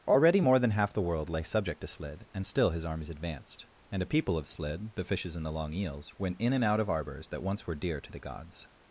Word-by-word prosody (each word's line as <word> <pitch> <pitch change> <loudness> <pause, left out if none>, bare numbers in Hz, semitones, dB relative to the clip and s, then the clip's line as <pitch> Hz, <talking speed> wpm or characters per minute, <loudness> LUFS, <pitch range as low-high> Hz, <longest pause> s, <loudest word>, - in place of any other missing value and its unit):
Already 170 +7 +8
more 130 -7 +7
than 125 -2 +3
half 105 -1 +2
the 105 - +1
world 85 -4 -1
lay 80 -1 -2
subject 105 +5 0
to - - -6
Slid, 75 +1 -6
and 95 -1 -2
still - - +4
his 85 0 -4
armies 80 -1 -5
advanced; 80 -2 -7 0.2
and 95 -1 -1
a - - -4
people 150 - +2
of 75 -2 -4
Slid, 85 +10 -4
the 95 - -3
fishes 90 -2 -2
and 80 -2 -5
the 80 - -3
long 80 -1 -4
eels, 75 -6 -5
went 95 -1 -3
in 120 +3 +3
and 130 -2 +3
out 105 0 +4
of 105 - 0
arbours 80 -2 -3
that - - -6
once 95 +2 -2
were 85 - -2
dear 75 -1 -3
to - - -15
the - - -10
gods. - - -10
90 Hz, 265 wpm, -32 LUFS, 80-105 Hz, 0.2 s, Already